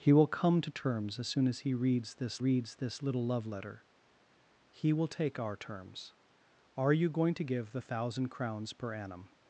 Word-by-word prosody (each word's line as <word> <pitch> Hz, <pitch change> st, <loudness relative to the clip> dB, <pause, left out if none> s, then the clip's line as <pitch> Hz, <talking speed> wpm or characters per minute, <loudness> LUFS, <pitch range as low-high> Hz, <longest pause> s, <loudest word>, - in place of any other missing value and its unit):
He 145 Hz, -, +8 dB
will 155 Hz, +1 st, +10 dB
come 170 Hz, +3 st, +4 dB
to 155 Hz, -, -6 dB
terms 115 Hz, -6 st, -3 dB
as 120 Hz, -, -4 dB
soon 135 Hz, -2 st, +3 dB
as 125 Hz, -1 st, -1 dB
he 135 Hz, -2 st, 0 dB
reads 125 Hz, -3 st, +1 dB
this 125 Hz, -3 st, -5 dB
reads 125 Hz, -3 st, +1 dB
this 130 Hz, +1 st, -5 dB
little 130 Hz, -4 st, -1 dB
love 120 Hz, -2 st, -1 dB
letter. 105 Hz, -1 st, -9 dB, 0.9 s
He 155 Hz, 0 st, +1 dB
will 160 Hz, +1 st, +2 dB
take 150 Hz, -5 st, -3 dB
our 105 Hz, -4 st, -4 dB
terms. 95 Hz, -4 st, -11 dB, 0.6 s
Are 135 Hz, +2 st, +5 dB
you 170 Hz, +3 st, +4 dB
going 165 Hz, +2 st, +2 dB
to 175 Hz, -, -4 dB
give 120 Hz, -6 st, -3 dB
the 130 Hz, -, -4 dB
thousand 120 Hz, +2 st, -3 dB
crowns 110 Hz, -4 st, -5 dB
per 120 Hz, -3 st, -6 dB
annum?" 95 Hz, -3 st, -10 dB
125 Hz, 195 wpm, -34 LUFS, 110-145 Hz, 0.9 s, will